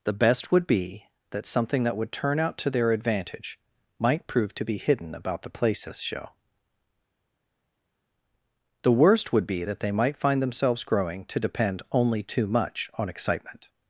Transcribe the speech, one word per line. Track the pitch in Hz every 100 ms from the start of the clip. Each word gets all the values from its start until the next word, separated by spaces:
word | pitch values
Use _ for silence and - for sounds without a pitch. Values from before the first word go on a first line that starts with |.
The | -
best | 104 117 127 -
would | 180
be | 175 104 90 98 _ _ _
that | 101
something | - 127 113 131
that | 120
would | 107 113
turn | - 143 147
out | 160 -
to | 143
their | 131 117
advantage | 113 113 104 90 - - - _ _ _ _
might | 117 151 -
prove | 123 104
to | -
be | 110 104
hidden | - 143 82
about | 80 92 85
the | -
places | - 117 104 - -
show; | - - - _ _ _ _ _ _ _ _ _ _ _ _ _ _ _ _ _ _ _ _ _ _ _ _ _
the | 127
worst | 120 165 220 -
would | 113 95
be | 90
that | 87 101
they | 104
might | 101 127 147
find | 143 139
themselves | 131 - 131 120
growing | - 104 87 92 -
to | 120
depend | 110 - 107 95 -
only | 131 120 110
too | - - 101
much | 117 95 - - -
on | 98
excitement. | - - 85 - - - _